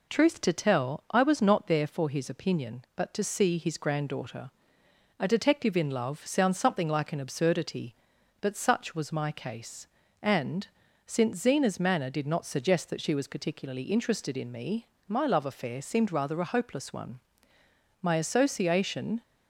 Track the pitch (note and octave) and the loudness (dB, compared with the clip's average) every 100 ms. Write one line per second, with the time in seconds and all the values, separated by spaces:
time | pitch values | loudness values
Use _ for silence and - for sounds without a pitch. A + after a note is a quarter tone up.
0 | _ - E4 - - E3 G#3+ E3+ B2+ D3 | _ 4 4 4 -2 2 4 4 2 -6
1 | _ A3+ C4+ D4 G3+ G#3 - D#3 D3 - | _ 4 4 4 6 4 4 2 2 0
2 | D3+ C#3 B2 B2+ G3 F3 A#2 A#2+ - - | -2 -2 -6 -4 0 0 -2 -10 -12 -6
3 | F3+ - G3+ - G3 F3 E3 - D#3 C#3+ | -4 -2 -4 2 2 2 -2 -2 -2 -2
4 | C#3+ C3 B2 - C3 _ _ _ _ _ | -2 -6 -8 -12 -14 _ _ _ _ _
5 | _ _ F#3+ A3+ C#4+ C#4+ A#3 F3 D3+ C3 | _ _ 2 4 4 4 2 0 0 -2
6 | B2 D3+ - - F#3 F#3 B3 G3+ D#3+ D3+ | -4 -6 -4 2 2 4 2 2 0 0
7 | D3 D3 C3 - E3 E3+ D3+ B2+ A#2+ _ | -2 -6 -6 0 2 2 -2 -8 -10 _
8 | _ _ _ _ G3+ G#3 - A#3+ - D#3+ | _ _ _ _ -4 0 0 0 -2 -8
9 | D3 D#3 D3+ - C3 A2+ - - - _ | -4 -4 -4 -6 -10 -10 -14 -16 -20 _
10 | _ _ G#3+ F#3+ C3+ E3 - _ _ _ | _ _ 0 0 0 -6 -8 _ _ _
11 | _ - A3+ F#3 B3 D4 B3+ - F3+ F3+ | _ 2 2 2 2 4 2 2 0 0
12 | C3 D3 C#3 E3 - D3 B2+ F3+ - - | -2 -4 -2 -2 -2 -2 2 2 2 -6
13 | - C#3+ C3+ D3 - - C#3 C3 C3 G#3+ | -2 -2 -2 -6 -6 -8 -8 -8 -2 -2
14 | - G#3 - C3 A#2+ A#2+ B2+ A3+ _ _ | 0 -4 -4 -6 -8 -8 -6 -6 _ _
15 | - A3+ D4+ E3+ C#3 - B2 B2 - A3+ | -4 -2 2 2 0 -8 -8 -8 -2 0
16 | A3 D#3+ C#3+ D#3 F3 B3 A#3+ - - A#2 | 2 0 -2 -4 -2 -2 -2 -10 -10 -10
17 | A2 B2 _ _ _ _ _ _ _ _ | -10 -14 _ _ _ _ _ _ _ _
18 | F3 D#3+ D#3 A#3+ C#4 - F3 F3 G3 - | 0 0 2 2 2 2 2 2 0 -4
19 | B2+ A3+ _ _ | -4 -6 _ _